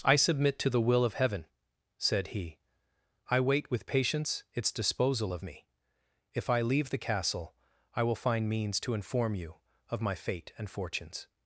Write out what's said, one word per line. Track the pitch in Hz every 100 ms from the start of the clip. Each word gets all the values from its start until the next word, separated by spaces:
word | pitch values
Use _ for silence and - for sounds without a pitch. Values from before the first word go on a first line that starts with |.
"I | -
submit | 143 - 147 143 -
to | 131
the | 120
will | 113 123
of | 120
Heaven," | - 131 101 - _ _ _ _ _
said | - 101 95
he; | 104 82 - _ _ _ _ _ _ -
"I | 127
wait | 131 143 -
with | 113
patience | - 135 127 156 151 - -
its | - -
disposal | - 104 - 127 123 104
of | 90
me; | 90 - _ _ _ _ _ _ _
if | 123 -
I | 120
leave | 117 139 139
the | 127
castle, | - 104 87 92 82 _ _ _ _
I | -
will | 117
find | 110 127 113 110
means | 110 107 98
to | -
inform | 110 - 123 113
you | 101 82 - _ _ _
of | 113
my | 110
fate | 92 - 90 - -
and | 107
fortunes." | - 90 - 80 - - _